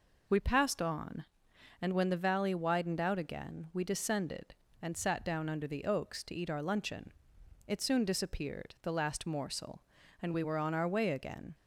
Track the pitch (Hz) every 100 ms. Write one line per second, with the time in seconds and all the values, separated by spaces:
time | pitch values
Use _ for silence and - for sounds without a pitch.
0 | _ _ _ 196 - 254 277 - 165 156
1 | - - - _ _ - - - 180 185
2 | 185 180 185 190 196 180 165 175 170 165
3 | 175 185 156 - - 160 160 180 180 196
4 | - 214 170 - - - _ - 165 170
5 | 196 170 - 160 156 156 147 143 - 196
6 | - - - - 175 151 151 208 - -
7 | - - - - - - - 202 - 262
8 | 196 185 190 - 143 - - - 180 165
9 | 151 - 170 151 135 - - - _ -
10 | - - 175 165 156 156 156 160 175 208
11 | 214 135 - - - 160